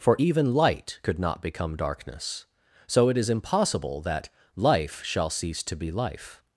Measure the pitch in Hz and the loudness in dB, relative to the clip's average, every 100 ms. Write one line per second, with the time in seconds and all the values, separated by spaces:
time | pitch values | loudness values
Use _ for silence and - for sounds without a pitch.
0 | - 113 160 160 139 127 156 82 - - | 4 4 4 4 2 4 2 0 -8 -6
1 | - 85 87 - 85 - 85 78 76 - | -4 0 -2 -2 -8 -4 -6 -2 -4 -4
2 | - - - - - _ _ _ - 127 | -12 -12 -10 -12 -16 _ _ _ 0 4
3 | 123 123 110 110 - 196 202 90 69 71 | 6 4 0 0 0 2 2 0 -4 -4
4 | 87 78 - _ _ - 127 113 73 - | -4 -4 -6 _ _ 0 2 4 0 -8
5 | - 95 80 - 87 80 - 80 82 90 | -6 -2 -2 -2 -4 -6 -8 -6 -6 -4
6 | 120 - - - _ | -4 -6 -16 -20 _